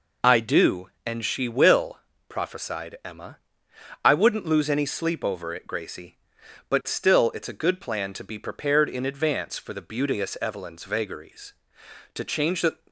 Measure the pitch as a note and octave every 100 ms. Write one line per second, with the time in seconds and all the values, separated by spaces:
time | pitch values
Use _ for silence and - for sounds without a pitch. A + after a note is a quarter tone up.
0 | _ _ B2 B2 A2 D3+ E3+ F2+ F#2 _
1 | - A#2 A2 - B2 A2+ E3+ A#2+ D#2+ -
2 | _ _ _ A2 E2+ - - E2 E2 -
3 | F2+ E2 F2+ D3 _ _ _ - - -
4 | B2+ D3+ A3 G#3 D3 D#3 D3 D3 C#3+ -
5 | E3 E3 G2+ F2+ E2+ E2+ - F2+ E2 -
6 | F2 _ _ _ - - _ C3+ - -
7 | F#3+ F3 A#2 G#2 - G#2 E3 F#3 - G#2+
8 | G2 F#2+ - G#2+ - - C#3+ D3 D3 B2+
9 | C3 C#3 D#3 A2 E2+ - - G2 F2 A2+
10 | C#3 A2 G2 - A2 G#2 F2+ E2 F#2+ G#2+
11 | G2+ D#2+ D#2+ - - _ _ _ - -
12 | - - - - D3+ F3 E3+ - _